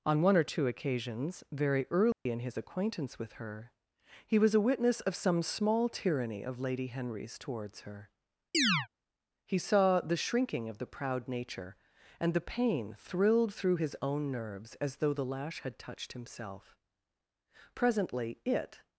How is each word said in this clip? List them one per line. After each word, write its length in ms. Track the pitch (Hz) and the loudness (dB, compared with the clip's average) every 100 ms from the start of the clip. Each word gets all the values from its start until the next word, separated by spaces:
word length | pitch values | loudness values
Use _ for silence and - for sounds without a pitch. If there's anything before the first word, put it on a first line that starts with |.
On 200 | - 151 | 4 4
one 120 | 180 | 6
or 80 | 190 | 6
two 220 | 147 - | 4 2
occasions, 760 | 131 120 143 123 117 113 147 - - | 0 0 -2 -2 -2 -4 -4 -6 -10
very 340 | 139 147 135 - | -2 2 2 2
early 400 | 175 226 - 123 | 4 4 2 -2
in 80 | 117 | -2
his 180 | 123 113 | -4 -6
acquaintance 640 | - - 214 196 139 - | -6 -2 -2 -2 -6 -6
with 140 | 110 | -10
her, 380 | - 110 107 120 _ _ _ _ - | -8 -10 -10 -14 _ _ _ _ -20
he 140 | _ 220 | _ 4
was 160 | 214 | 6
a 60 | 214 | 6
witness 380 | 214 269 240 233 | 4 2 2 2
of 140 | - | -2
some 280 | - 185 170 | 0 2 2
small 460 | 165 - 208 226 233 | 0 0 0 2 0
tyranny 540 | - 190 143 117 101 | 0 0 0 -2 -4
of 160 | 113 123 | -6 -4
Lady 280 | 131 127 131 | -4 -2 -4
Henry's 500 | 123 123 107 113 - | -4 -6 -6 -10 -10
towards 440 | - 120 104 - | -8 -6 -8 -12
her. 280 | - 104 104 _ _ _ _ 320 240 165 - _ _ _ _ _ | -14 -14 -16 _ _ _ _ 0 2 2 -2 _ _ _ _ _
He 120 | _ 190 | _ -4
saw 420 | - 208 190 185 | 4 6 6 4
the 180 | 156 170 | 2 -2
shrinking 520 | - 240 262 131 113 | 0 0 0 -2 -4
of 80 | 107 | -6
the 100 | 123 | -8
proud 400 | - 139 127 120 | -4 -2 -2 -2
nature, 480 | 123 120 - 92 - _ _ - - | -6 -6 -10 -10 -14 _ _ -20 -2
and 140 | 170 | 0
the 80 | 165 | 0
pain 520 | - - 247 151 101 | -2 0 0 0 -4
thrilled 600 | 98 - 175 202 226 226 | -10 -6 2 4 4 2
through 240 | - 185 | 0 0
his 220 | 175 156 - | 2 0 -2
own 280 | 139 143 143 | -2 0 -2
nerves 440 | 127 110 98 113 - | -4 -6 -8 -12 -4
as 200 | 143 - | -4 0
though 180 | 147 | 0
the 100 | 143 | 0
lash 360 | 131 135 147 - | -2 -4 -6 -6
had 180 | 131 - | -8 -10
touched 340 | - 107 - | -14 -12 -10
himself. 640 | 123 117 - 107 98 - _ _ _ _ _ _ _ _ - - | -10 -12 -10 -10 -10 -16 _ _ _ _ _ _ _ _ -20 -20
Presently 640 | - 247 214 185 123 117 120 | 0 2 2 0 -2 -4 -4
it 400 | - 190 73 - _ | 0 0 -2 -14 _